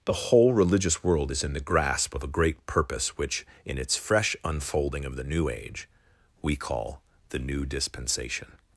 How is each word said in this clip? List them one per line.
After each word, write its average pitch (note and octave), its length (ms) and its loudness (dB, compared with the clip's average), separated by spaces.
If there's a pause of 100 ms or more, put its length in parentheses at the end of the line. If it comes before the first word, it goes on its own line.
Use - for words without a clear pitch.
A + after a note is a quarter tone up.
The - 80 2
whole B2 400 6
religious F#2+ 500 4
world D2 280 2
is C#2 140 -2
in C#2+ 120 -4
the D2 60 -4
grasp C#2+ 540 0
of - 80 -6
a C#2 40 -8
great D#2+ 400 0
purpose - 500 -2
which, - 280 -4 (200)
in C2 120 -6
its C2 200 -2
fresh - 460 2
unfolding D2 600 -2
of C2 120 -8
the C2 80 -6
new D2+ 260 0
age, - 400 -10 (500)
we D2+ 160 0
call A#1+ 460 -6 (280)
the - 100 -4
New C#2 260 -4
Dispensation. B1+ 920 -6 (180)